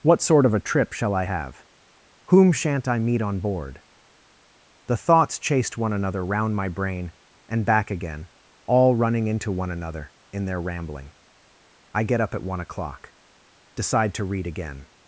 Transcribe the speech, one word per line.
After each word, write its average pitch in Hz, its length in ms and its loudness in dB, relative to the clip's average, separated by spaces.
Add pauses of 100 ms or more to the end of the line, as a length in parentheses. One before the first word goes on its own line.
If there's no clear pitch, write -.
What 156 180 6
sort 147 260 6
of 107 80 4
a 104 40 2
trip - 340 0
shall 104 200 -2
I 92 120 0
have? 85 420 -6 (640)
Whom 185 260 8
shan't 143 340 -2
I 120 120 0
meet 113 220 0
on 101 200 -2
board? 87 420 -6 (1040)
The 120 100 0
thoughts 165 420 2
chased - 380 -2
one 113 160 -2
another 95 320 -2
round 107 300 0
my 95 140 -2
brain 90 440 -4 (360)
and 113 160 -2
back 107 260 2
again, 85 380 -6 (380)
all 127 280 4
running 117 320 0
into 110 240 -2
one 92 200 -4
another 80 420 -8 (200)
in 101 120 -4
their 92 160 -4
rambling. 80 520 -8 (800)
I 113 120 0
get 117 160 0
up 107 120 -2
at - 100 -6
one 92 180 -6
o'clock. 78 520 -10 (640)
Decide 110 400 0
to 107 100 -6
read 92 220 -4
again. 76 420 -10 (180)